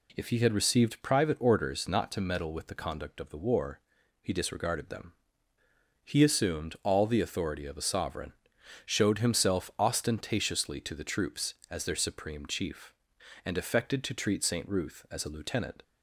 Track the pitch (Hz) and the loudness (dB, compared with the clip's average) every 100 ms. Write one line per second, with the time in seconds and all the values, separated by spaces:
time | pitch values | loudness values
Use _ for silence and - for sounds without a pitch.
0 | _ - - 117 117 104 - 123 117 - | _ -10 -4 2 4 4 4 6 4 2
1 | - 135 151 135 123 107 67 69 - 90 | 2 2 4 2 4 4 2 -4 0 0
2 | - - 92 90 80 80 - - 85 78 | 0 -4 -2 -2 -2 -6 -8 -8 -6 -6
3 | 73 - 73 76 104 110 69 69 _ _ | -10 -12 -12 -6 0 0 0 -10 _ _
4 | _ _ - 90 - - 85 82 - - | _ _ -4 -2 -4 -4 -2 -4 -6 -12
5 | 85 _ _ _ _ _ _ _ _ _ | -14 _ _ _ _ _ _ _ _ _
6 | - 143 147 - 101 80 82 - 101 95 | 0 6 6 6 0 0 -6 -4 2 4
7 | 107 117 85 - 80 73 71 73 - 95 | 6 4 2 -2 -2 -4 -8 -6 -2 -2
8 | 73 - 69 _ _ _ - - - - | -4 -6 -12 _ _ _ -20 -20 -6 4
9 | 104 104 120 113 - 110 - - 107 120 | 4 4 2 4 4 2 -2 0 2 2
10 | - 113 - 107 - 85 - 71 - 76 | 0 -2 -2 -2 -2 -2 -4 -6 -8 -8
11 | 73 - 90 - - - - 87 - 80 | -6 -2 -2 -4 -8 -8 -10 -6 -4 -2
12 | - - - 73 71 - 90 - - _ | -4 -4 -10 -10 -6 -4 -4 -6 -18 _
13 | _ _ - - 92 90 - 120 - 139 | _ _ -20 -10 -4 -4 2 0 2 -4
14 | - - - 95 - 85 78 98 71 - | -4 -4 -2 0 0 -2 -2 -2 -2 -10
15 | - 80 - 76 - 123 67 - _ _ | -14 -10 -8 -8 -4 -4 -4 -10 _ _